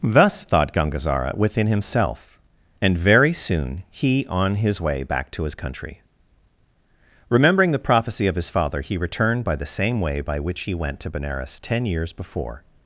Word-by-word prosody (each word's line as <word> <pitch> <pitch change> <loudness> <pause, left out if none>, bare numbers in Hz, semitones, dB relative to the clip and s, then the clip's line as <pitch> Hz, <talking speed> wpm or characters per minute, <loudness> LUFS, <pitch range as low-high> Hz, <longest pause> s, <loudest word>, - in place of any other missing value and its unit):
Thus - - +5
thought - - +2
Gangazara 70 -3 -1
within 105 +1 +1
himself, 105 -2 -1 0.4
and 95 -2 +3
very 110 - +6
soon 80 - -1
he 135 +6 0
on 95 +2 0
his 105 -3 0
way 70 -5 -2
back 65 - -4
to 85 - -6
his 75 - -3
country. 65 - -11 1.3
Remembering 170 +9 +5
the 140 - 0
prophecy 115 -4 +2
of 95 - -1
his 85 -2 0
father - - -2
he - - -5
returned 110 +7 -1
by 90 -8 -1
the 70 0 -8
same 105 +9 0
way 75 -4 -3
by 75 0 -5
which 90 +4 -5
he 100 - -5
went 80 -5 -6
to - - -6
Benares 70 -2 -5
ten 120 +1 -2
years 85 -4 -4
before. - - -9
95 Hz, 175 wpm, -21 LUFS, 75-115 Hz, 1.3 s, very